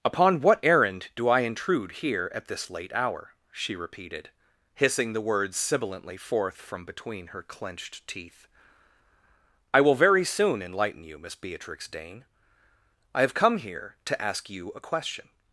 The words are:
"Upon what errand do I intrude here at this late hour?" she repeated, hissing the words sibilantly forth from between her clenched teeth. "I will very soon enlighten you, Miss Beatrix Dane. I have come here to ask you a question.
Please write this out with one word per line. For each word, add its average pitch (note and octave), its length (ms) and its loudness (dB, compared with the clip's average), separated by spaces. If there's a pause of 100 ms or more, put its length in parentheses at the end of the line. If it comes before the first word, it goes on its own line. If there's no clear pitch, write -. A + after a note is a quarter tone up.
"Upon F3 380 4
what F#3+ 220 6
errand A#2 520 4
do A#2+ 140 2
I B2+ 120 6
intrude A#2 500 -2
here G2 420 -2
at A2 140 -8
this - 220 -6
late F2 240 -8
hour?" G#2+ 420 -4 (160)
she - 240 -6
repeated, E2+ 540 -10 (440)
hissing B2+ 400 2
the A2 80 -2
words G2+ 360 0
sibilantly F#2+ 600 -4
forth G2 380 -2
from F2+ 300 -12
between F#2+ 420 -10
her F2+ 160 -12
clenched - 640 -12
teeth. - 400 -14 (1300)
"I C3+ 80 8
will C#3+ 140 8
very F#3 300 6
soon F3 360 0
enlighten F#2 420 -4
you, D#2 160 -16
Miss E2 160 -14
Beatrix F2 520 -12
Dane. E2+ 380 -14 (880)
I B2+ 80 2
have C3 120 2
come A3+ 240 4
here G2+ 480 -12
to - 160 -2
ask G2+ 280 -6
you F#2 200 -10
a - 120 -12
question. - 480 -6 (240)